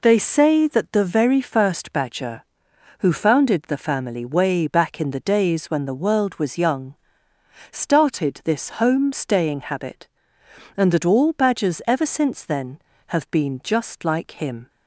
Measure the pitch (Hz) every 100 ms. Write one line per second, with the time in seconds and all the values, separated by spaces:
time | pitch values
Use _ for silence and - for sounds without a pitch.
0 | 233 226 - - 302 311 311 226 - 208
1 | 190 220 240 269 254 233 202 170 - 151
2 | 127 - 123 113 _ _ _ _ _ _
3 | 185 - 208 262 262 180 - 143 - 135
4 | 127 120 123 160 190 180 156 170 160 -
5 | 147 131 - 208 185 165 - 151 135 131
6 | 190 214 202 - 143 - 170 135 131 -
7 | _ _ _ _ _ - - - - 294
8 | 302 - 151 - - 151 - - 240 269
9 | 277 262 - 196 160 143 - 139 131 -
10 | - _ _ _ _ - - - 190 160
11 | 170 220 302 - 262 240 196 170 - 254
12 | 302 - 285 - - 143 131 135 _ _
13 | _ 165 - 160 143 131 - 226 - -
14 | 170 160 - - 147 117 123 _